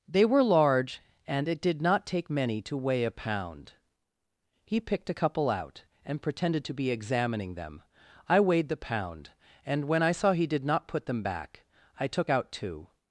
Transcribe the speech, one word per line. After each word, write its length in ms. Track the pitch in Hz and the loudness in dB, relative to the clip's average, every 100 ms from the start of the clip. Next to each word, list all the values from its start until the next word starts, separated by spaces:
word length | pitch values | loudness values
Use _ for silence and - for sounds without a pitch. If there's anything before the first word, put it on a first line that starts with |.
| - | 0
They 180 | 180 | 4
were 160 | 220 277 | 6 6
large 580 | 247 165 151 131 131 - _ _ - | 6 6 6 4 0 -8 _ _ -4
and 200 | 139 139 | -2 -2
it 140 | 127 | 0
did 180 | 180 156 | 0 2
not 280 | 170 202 - | 2 2 0
take 220 | 180 - | -6 -2
many 300 | 147 127 107 | 0 0 -2
to 140 | - 143 | -4 -4
weigh 260 | 131 131 | 0 0
a 80 | 117 | 0
pound. 640 | - 113 104 87 78 71 _ _ _ _ _ _ _ _ _ | -4 -4 -4 -6 -12 -18 _ _ _ _ _ _ _ _ _
He 140 | _ 220 | _ -4
picked 320 | 220 208 - | -2 -6 -4
a 80 | 175 | -2
couple 320 | 156 - 139 | 0 2 0
out 340 | 98 71 - _ _ | 0 -6 -16 _ _
and 180 | - 143 | -10 -4
pretended 400 | 160 139 175 160 | -4 -2 -2 -2
to 80 | 139 | -4
be 160 | 135 131 | -4 -2
examining 680 | 117 104 123 120 113 95 | -2 -2 0 0 -2 -6
them. 280 | 87 78 76 _ _ - - - | -8 -12 -14 _ _ -20 -20 2
I 100 | 180 | 4
weighed 280 | 196 170 147 | 6 2 0
the 80 | 156 | -6
pound 540 | - 113 92 78 71 _ _ _ | -4 -4 -4 -10 -18 _ _ _
and 240 | - 143 143 | -4 -4 0
when 140 | 160 | 2
I 100 | 165 | 2
saw 180 | 175 202 | 2 2
he 160 | 175 160 | 2 0
did 180 | 147 | 0
not 220 | 135 156 - | 0 -2 -2
put 180 | 156 | -6
them 160 | - 120 | -4 -4
back, 440 | 98 87 78 - _ _ _ - | -4 -6 -10 -18 _ _ _ -8
I 80 | 139 | -4
took 240 | - 160 | -2 0
out 220 | 135 - | 0 -2
two. 380 | - 98 78 90 _ _ | -8 -8 -8 -14 _ _